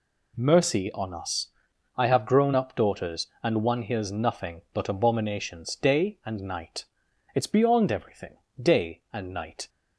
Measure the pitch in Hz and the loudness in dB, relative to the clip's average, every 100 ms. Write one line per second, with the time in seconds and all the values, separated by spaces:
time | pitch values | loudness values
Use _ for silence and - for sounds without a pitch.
0 | _ _ _ - 131 175 170 107 92 98 | _ _ _ -4 4 4 4 -2 -2 -6
1 | 92 87 - - - _ _ _ _ - | -8 -8 -8 -8 -8 _ _ _ _ -2
2 | 123 127 113 135 143 131 131 - 107 95 | 2 2 4 4 6 2 0 0 0 2
3 | 87 82 - _ 120 110 110 123 98 117 | -6 -6 -10 _ -2 0 0 -2 -2 -4
4 | 101 101 117 - 87 85 _ 107 98 95 | -4 -2 -2 -2 -10 -12 _ -6 -4 0
5 | 117 113 107 104 - 85 80 - 143 143 | 2 2 -2 -6 -8 -12 -14 -2 0 2
6 | 202 214 113 107 95 90 85 - - _ | -2 -6 -10 -8 -6 -8 -10 -16 -16 _
7 | _ _ _ 139 - 214 226 240 196 101 | _ _ _ -6 0 2 4 4 4 0
8 | - - - _ _ - 123 139 82 82 | -4 -18 -18 _ _ -2 4 4 2 -10
9 | _ 107 92 90 80 - - _ _ | _ -10 -8 -8 -10 -12 -16 _ _